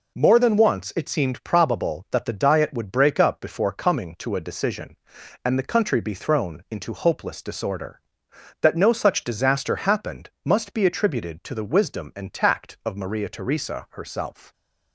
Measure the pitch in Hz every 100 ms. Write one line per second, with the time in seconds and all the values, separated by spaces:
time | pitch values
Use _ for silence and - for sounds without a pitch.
0 | _ - 151 233 233 214 220 95 - -
1 | - - 131 123 - 175 151 107 90 78
2 | - 123 - 104 139 156 151 117 101 127
3 | 143 139 151 - 95 - 101 - 180 147
4 | 87 87 120 98 82 - 127 104 - -
5 | _ - - - 127 131 - 233 214 127
6 | 101 98 - 151 92 76 - 104 - 104
7 | 170 160 92 - - - 104 92 65 -
8 | _ _ _ - - _ 160 165 202 233
9 | 202 - - 107 131 135 - 101 - 107
10 | 90 67 - _ 139 208 - 226 185 -
11 | 202 135 85 82 - 110 104 165 165 92
12 | 76 - 98 - 208 - - - 110 98
13 | 95 107 101 - 95 151 - 67 69 -
14 | 82 95 78 - - _ _ _ _